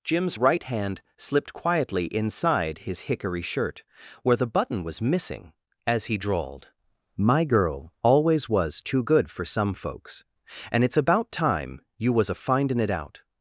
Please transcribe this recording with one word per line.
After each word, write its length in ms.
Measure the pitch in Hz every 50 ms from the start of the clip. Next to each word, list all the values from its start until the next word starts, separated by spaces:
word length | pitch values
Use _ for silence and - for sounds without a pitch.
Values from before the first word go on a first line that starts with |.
| _
Jim's 360 | - 156 175 185 180 -
right 260 | 107 120 131 165 -
hand 380 | - - 127 110 101 98 95 - _ _ _
slipped 360 | - - - 139 139 - -
quietly 540 | - - - 170 175 165 135 - 95 92 87
inside 720 | 80 - 107 110 107 - - - 170 151 104 85 80 78 -
his 220 | - 92 92 -
hickory 400 | - - 127 - - 98 87 87
shirt, 420 | 87 - - 135 117 78 - - _ _ _ - - - - -
where 140 | _ 127 120
the 100 | 113 127
button 380 | 117 - 185 240 _ 127 98 80
was 160 | 82 80 -
missing, 520 | 110 123 165 185 - - 71 53 - - _ _ _ _ _ _ _
as 200 | 117 120 113 -
he 100 | - 113
drawled, 540 | 98 95 101 98 85 73 67 69 71 - _ _ _ _ _ _ _ _ _ _
"My 280 | - 101 113 131 156 170
girl 480 | 143 120 107 92 80 71 69 67 82 _ _ -
always 460 | 117 131 147 156 165 160 151 - -
was 320 | 110 98 85 78 - -
too 220 | _ - - 131 120
good 280 | 113 156 151 - -
for 140 | - - 87
some 280 | - - 113 104 101 92
folks. 500 | - - 78 67 - _ - - - _ _ _ _ _ - - - - -
And 120 | - 117 123
it's 140 | 120 -
about 340 | 156 135 165 175 220 240 _
time 500 | - - 170 139 98 78 67 64 65 - _ _ _
you 160 | _ 110 123 120
was 160 | 113 104 -
a 60 | 90
findin' 440 | - - - 127 135 139 135 127 120
it 120 | 110 98
out. 300 | 98 80 73 69 - - _ _ _ _